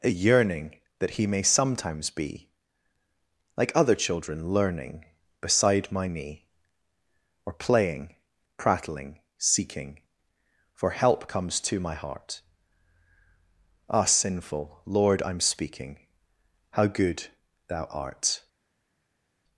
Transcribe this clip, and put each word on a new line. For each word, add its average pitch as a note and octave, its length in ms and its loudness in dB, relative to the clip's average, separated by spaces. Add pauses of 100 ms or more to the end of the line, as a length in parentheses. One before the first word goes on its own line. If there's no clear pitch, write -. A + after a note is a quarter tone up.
a C#3 60 2
yearning F#2+ 640 4 (240)
That F#3+ 120 0
He G#2+ 160 0
may G2+ 160 0
sometimes F2+ 640 0
be - 400 -8 (1080)
Like A#2+ 180 2
other C3+ 200 6
children, E2 540 -4
learning F2+ 560 0 (360)
Beside G2+ 500 2
my F#2+ 160 -2
knee, D#2 400 -8 (1000)
Or F2+ 60 -6
playing, E2 640 2 (420)
prattling, D2+ 640 -2 (180)
seeking D2 600 -4 (760)
For - 160 -2
help - 380 2
comes F2+ 340 -4
to G2+ 180 -2
my E2 140 -4
heart... - 480 -12 (1500)
Ah G#2+ 160 2
sinful, E2 840 -2
Lord, G2 360 4
I'm F2+ 180 -6
speaking - 580 -4 (760)
How G#2 140 4
good F#2+ 420 0 (400)
Thou E2 220 -4
art! - 520 -6 (1160)